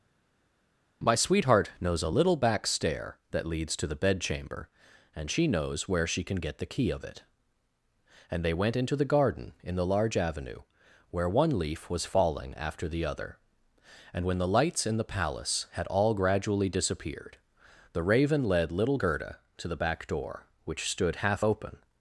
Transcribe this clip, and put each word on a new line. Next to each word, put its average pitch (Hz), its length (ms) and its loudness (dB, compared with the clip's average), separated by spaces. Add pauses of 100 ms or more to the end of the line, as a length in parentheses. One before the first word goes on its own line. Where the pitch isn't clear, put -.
(1040)
My 117 120 6
sweetheart 131 640 4
knows 87 240 0
a 82 120 0
little 170 220 4
back 113 300 0
stair - 500 -2 (140)
that 80 160 -2
leads 80 280 -2
to - 120 -4
the 76 100 -4
bedchamber, 87 720 -2 (480)
and 78 140 -6
she 170 160 2
knows 76 420 0
where 85 180 2
she - 160 -2
can 95 140 -4
get 80 220 -6
the - 100 -6
key 113 220 0
of 69 140 -6
it." - 200 -16 (1040)
And 85 140 -2
they 85 80 2
went 104 240 0
into 127 200 0
the 135 140 0
garden 131 520 2
in 90 140 -4
the 90 100 2
large 107 320 2
avenue, 76 400 -4 (500)
where 90 300 0
one 156 180 2
leaf 78 320 -4
was 87 160 -4
falling 80 480 0
after 78 340 -6
the 82 160 -4
other; 69 360 -6 (760)
and 92 140 -2
when 90 100 0
the 90 160 0
lights 143 320 2
in 110 140 0
the - 140 -4
palace 73 580 -4
had - 160 -4
all 107 260 2
gradually 101 560 2
disappeared, - 720 -4 (560)
the - 80 0
Raven 135 420 4
led 85 260 2
little 117 280 2
Gerda 85 420 -2 (200)
to 90 100 -6
the 82 100 -4
back 82 260 -2
door, 69 420 -6 (180)
which - 260 -6
stood 87 320 0
half 104 220 2
open. - 340 -2 (240)